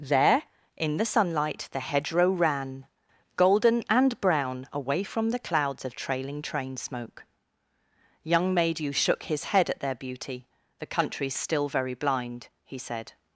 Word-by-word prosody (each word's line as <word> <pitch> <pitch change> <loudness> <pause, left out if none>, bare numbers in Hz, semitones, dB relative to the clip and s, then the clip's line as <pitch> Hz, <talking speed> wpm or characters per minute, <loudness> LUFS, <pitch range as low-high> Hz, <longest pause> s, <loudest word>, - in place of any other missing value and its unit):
There 140 - +5 0.3
in 155 -1 -1
the 220 - +1
sunlight 170 -9 0
the 135 - -2
hedgerow 160 +7 +2
ran 140 -7 -1 0.5
golden 215 +6 +5
and 255 +3 +4
brown 135 -8 0
away 140 +5 -1
from 225 +2 -2
the 245 - 0
clouds 150 - -1
of 130 - -5
trailing 135 +3 -4
train 135 -3 -4
smoke. 120 -2 -8 1.0
Young 170 +3 +2
Maydew 165 -4 +1
shook - - +2
his 150 -2 -3
head 195 -4 +3
at - - -2
their 135 -1 -2
beauty. 125 0 -9 0.3
"The - - -8
country's 135 -1 -1
still 145 -3 0
very 130 -1 -1
blind," 125 -3 -3 0.2
he 130 - -11
said. 115 -2 -7
145 Hz, 150 wpm, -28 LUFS, 130-175 Hz, 1.0 s, There